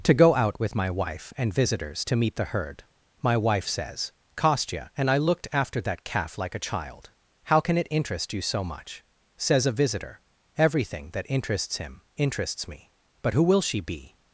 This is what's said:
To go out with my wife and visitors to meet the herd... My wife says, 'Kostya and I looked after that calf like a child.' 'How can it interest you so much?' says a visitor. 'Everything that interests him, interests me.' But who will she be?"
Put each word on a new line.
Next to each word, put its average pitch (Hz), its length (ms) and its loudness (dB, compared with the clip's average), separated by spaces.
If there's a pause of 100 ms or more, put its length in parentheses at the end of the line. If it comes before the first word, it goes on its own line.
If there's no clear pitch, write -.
To 160 120 8
go 165 180 8
out 110 260 2
with 110 140 0
my 95 160 0
wife 87 480 -4
and 117 160 0
visitors 101 520 -2
to 131 100 0
meet 117 200 0
the 107 100 -2
herd... 78 380 -6 (400)
My 120 140 2
wife 104 300 2
says, - 460 -6 (220)
'Kostya - 640 -2
and 135 140 0
I 135 60 4
looked 156 360 0
after 139 280 -2
that 92 220 -4
calf - 360 -4
like 92 160 -6
a 92 100 -6
child.' - 460 -8 (320)
'How 156 160 4
can 170 180 2
it 170 140 0
interest 147 420 -2
you 101 80 -2
so 98 240 -2
much?' - 400 -10 (320)
says 135 300 2
a 120 100 0
visitor. 117 460 -2 (340)
'Everything 135 540 0
that - 180 -4
interests 123 480 -2
him, 67 240 -10 (160)
interests 135 500 -2
me.' - 260 -16 (300)
But 110 120 0
who 156 100 6
will 190 160 6
she 110 220 -2
be?" 78 340 -10 (180)